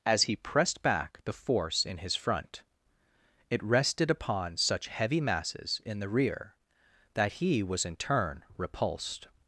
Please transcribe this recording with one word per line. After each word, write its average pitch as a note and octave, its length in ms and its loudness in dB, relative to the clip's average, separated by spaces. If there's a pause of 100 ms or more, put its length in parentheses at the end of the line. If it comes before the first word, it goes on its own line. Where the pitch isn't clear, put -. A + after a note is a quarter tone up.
As A2 200 4
he G#2+ 120 2
pressed - 460 0
back F2 440 0
the G#2+ 80 -4
force F#2 520 0
in F#2 140 -8
his F2+ 160 -4
front, - 480 -4 (880)
it A#2+ 100 0
rested C3 480 2
upon F#2+ 480 -2
such - 300 0
heavy B2 340 0
masses - 640 -2
in G#2 140 -6
the G2 100 -4
rear, A2 460 0 (580)
that G#2 200 2
he E3 280 2
was F#2 240 0
in E2+ 120 -6
turn G2 460 -2 (140)
repulsed. - 720 -4 (180)